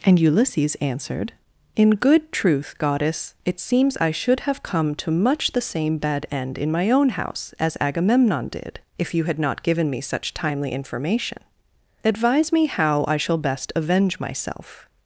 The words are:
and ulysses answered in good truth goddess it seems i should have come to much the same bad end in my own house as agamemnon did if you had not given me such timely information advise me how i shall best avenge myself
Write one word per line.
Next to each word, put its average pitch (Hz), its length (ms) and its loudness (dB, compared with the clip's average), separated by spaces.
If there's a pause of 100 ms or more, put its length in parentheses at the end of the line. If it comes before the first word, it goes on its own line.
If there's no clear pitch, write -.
and 185 160 6
ulysses 156 640 2
answered 139 520 -6 (420)
in 214 160 6
good 285 400 4
truth 147 460 0
goddess 147 560 -2 (120)
it 180 140 -2
seems 262 380 0
i 160 140 0
should 247 300 0
have - 220 -4
come 156 320 0
to - 160 -4
much 214 400 0
the 240 100 -2
same 156 380 -2
bad 147 320 -2
end 131 260 -6
in 151 140 -2
my 175 180 0
own 269 200 4
house - 500 -8
as 160 200 -2
agamemnon 180 720 2
did - 300 -10 (180)
if - 160 -4
you 165 120 0
had 156 140 -2
not 147 240 -2
given 165 260 0
me 131 120 -4
such - 320 -6
timely 143 380 -4
information 139 640 -4 (680)
advise 240 480 4
me 320 140 4
how 151 420 2
i 151 100 0
shall 165 200 0
best 143 380 -4
avenge 180 440 2
myself - 720 -8 (160)